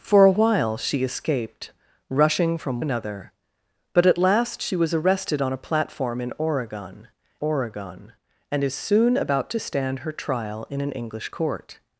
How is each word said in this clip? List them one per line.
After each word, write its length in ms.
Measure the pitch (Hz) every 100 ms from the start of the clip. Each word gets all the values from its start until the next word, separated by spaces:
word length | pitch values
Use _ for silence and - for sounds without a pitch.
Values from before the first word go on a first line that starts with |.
For 240 | - 208
a 60 | 196
while 460 | 185 220 202 113 110
she 260 | - 135
escaped, 680 | 127 - - 135 113 _ - _ _ _ _
rushing 480 | 131 151 - 165 165
from 240 | 143 123
another, 520 | 147 123 107 101 95 _ _ _ _ _ _
but 140 | 180 180
at 100 | 170
last 420 | 185 214 240 -
she 160 | -
was 200 | 180 165
arrested 440 | 160 170 190 - 143
on 140 | 131
a 140 | 131 -
platform 520 | 156 - - 127 120
in 140 | 123 -
Oregon 720 | 160 143 113 107 95 - - _ _ _
Oregon, 720 | 151 151 117 107 98 92 104 _ _ _ _
and 140 | 143
is 100 | 139
soon 420 | - - 208 240 247
about 320 | 143 139 -
to 100 | 226
stand 400 | - 143 135 131
her 120 | 151
trial 540 | - - 123 107 107 113
in 100 | 139
an 100 | 143
English 380 | - 117 110 -
Court. 540 | - 160 104 - - _